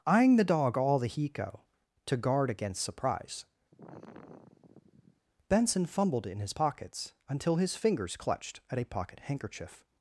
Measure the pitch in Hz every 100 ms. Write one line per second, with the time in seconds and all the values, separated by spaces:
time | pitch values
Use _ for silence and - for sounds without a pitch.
0 | - 208 262 240 208 160 135 131 135 143
1 | 120 - 147 - - - _ _ _ _
2 | - 131 127 139 131 110 104 95 - -
3 | 131 107 - - - _ _ - - -
4 | - - - - - _ - - _ _
5 | _ _ _ _ _ 202 233 185 175 -
6 | 196 123 107 98 101 - 151 - 92 -
7 | - _ - 139 170 165 180 - 220 151
8 | 90 - - - - - _ 123 120 101
9 | 90 - - 139 107 - 82 - _ _